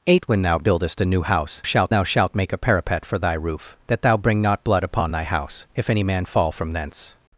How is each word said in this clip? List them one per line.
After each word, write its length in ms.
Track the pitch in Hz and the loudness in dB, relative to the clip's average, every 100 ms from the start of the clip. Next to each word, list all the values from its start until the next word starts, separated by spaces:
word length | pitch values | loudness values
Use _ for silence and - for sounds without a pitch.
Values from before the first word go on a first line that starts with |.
| - | 4
Eight 200 | 180 - | 2 4
When 140 | 104 | 2
thou 160 | 92 82 | 2 2
buildest 420 | 87 85 85 - | 2 2 0 0
a 60 | |
new 160 | 92 92 | 0 0
house, 420 | 82 90 76 - | 2 0 -2 -6
shalt 320 | - 123 92 | -2 0 2
thou 140 | 107 | 2
shalt 320 | 90 - 95 101 | 2 2 2 0
make 160 | 95 | -2
a 80 | - | -2
parapet 440 | - 92 - 82 | 0 0 0 -4
for 140 | - 98 | -2 -4
thy 160 | 90 | -2
roof, 420 | 82 80 78 - - - | -2 -4 -6 -10 -20 -4
that 160 | 117 | 0
thou 120 | 127 110 | 2 2
bring 240 | 113 104 | 2 2
not 240 | 104 101 | 2 0
blood 200 | - 95 | 2 0
upon 300 | 90 - 82 | 2 -2 -2
thy 120 | 82 | -4
house, 420 | 78 82 73 - - - | -2 -4 -4 -10 -8 -4
if 140 | 107 | 0
any 140 | 107 | 0
man 220 | 95 92 92 | 2 0 0
fall 260 | - 82 | 0 0
from 220 | - 80 | -2 -4
thence. 420 | 82 73 - - - _ | -4 -6 -8 -10 -12 _